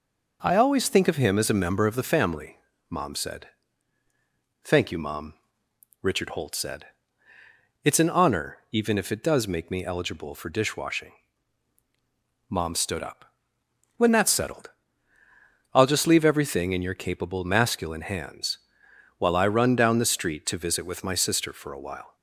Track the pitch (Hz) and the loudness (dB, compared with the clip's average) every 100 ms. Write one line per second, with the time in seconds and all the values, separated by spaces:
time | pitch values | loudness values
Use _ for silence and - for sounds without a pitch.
0 | _ _ _ _ 170 185 269 277 - 202 | _ _ _ _ 0 4 4 2 4 4
1 | 190 151 117 101 110 107 87 98 107 120 | 4 4 4 4 2 2 2 2 0 0
2 | - 160 98 78 - - _ _ _ 78 | 0 2 2 -2 -10 -20 _ _ _ -8
3 | 71 71 - 76 - _ _ _ _ _ | -6 -8 -8 -10 -16 _ _ _ _ _
4 | _ _ _ _ _ _ - 151 110 85 | _ _ _ _ _ _ 2 2 2 -6
5 | 73 76 78 - _ _ _ _ _ _ | -6 -6 -8 -16 _ _ _ _ _ _
6 | 95 - - - 73 - 76 67 - _ | -4 -4 -6 -8 -8 -8 -8 -10 -16 _
7 | _ _ _ - - _ _ _ 147 - | _ _ _ -20 -20 _ _ _ 0 2
8 | 165 170 180 92 69 - _ 107 104 101 | 2 4 4 2 -4 -12 _ -4 0 -2
9 | 95 107 165 147 107 85 - 92 87 90 | -2 -4 0 0 0 -4 -4 -6 -4 -6
10 | 87 80 76 73 85 98 107 - 71 - | -6 -8 -12 -10 -6 -4 -4 -4 -8 -8
11 | 80 - _ _ _ _ _ _ _ _ | -10 -20 _ _ _ _ _ _ _ _
12 | _ _ _ _ _ 95 85 82 - 85 | _ _ _ _ _ -2 -2 -2 -4 -6
13 | 78 - - _ _ _ _ _ _ _ | -8 -14 -20 _ _ _ _ _ _ _
14 | 233 226 196 - 71 - - _ _ _ | 4 4 2 0 -2 -8 -18 _ _ _
15 | _ _ _ _ _ _ _ 131 131 143 | _ _ _ _ _ _ _ 4 4 4
16 | 165 165 156 147 143 90 90 92 90 95 | 4 6 6 2 0 -2 0 -2 -2 -6
17 | - 90 87 92 90 101 117 - 80 80 | -6 -6 -6 -4 0 2 2 -2 -8 -8
18 | - 95 69 - - - _ _ _ - | -8 -8 -8 -10 -10 -10 _ _ _ -20
19 | _ _ 90 87 101 110 123 123 117 117 | _ _ 0 2 2 4 2 4 4 2
20 | 117 - 90 76 - 92 87 82 85 90 | 0 -2 -4 -6 -6 -6 -4 -4 -6 -8
21 | 98 92 - 95 - - 73 69 69 67 | -4 -2 -2 -2 -6 -12 -14 -12 -12 -14
22 | - _ | -16 _